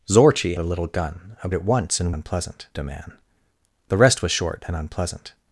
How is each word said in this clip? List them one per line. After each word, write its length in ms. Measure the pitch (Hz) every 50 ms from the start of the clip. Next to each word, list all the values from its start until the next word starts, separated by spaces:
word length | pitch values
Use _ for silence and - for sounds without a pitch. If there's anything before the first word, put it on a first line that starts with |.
| _ -
Zorchi 460 | 98 110 139 156 - - - 87 87 87
a 40 | 82
little 240 | 85 87 85 85
gun, 480 | 82 - 92 82 76 80 85 90 101 110 - -
a 60 | 92 95
It 100 | 85 87
once 380 | 101 123 127 107 - - -
and 140 | 90 87
unpleasant 580 | 82 80 - - 92 90 - - - - - _ _
a 60 | 80 76
man. 300 | 69 71 - - - - _ _ _ _ _ _ _ _ _ _ _ _ _ _
The 100 | _ -
rest 240 | 98 123 131 - -
was 100 | - 85
short 320 | - - 90 80 - - -
and 100 | - 85
unpleasant. 580 | 80 78 78 - - 90 87 - - _ - _ _ _ _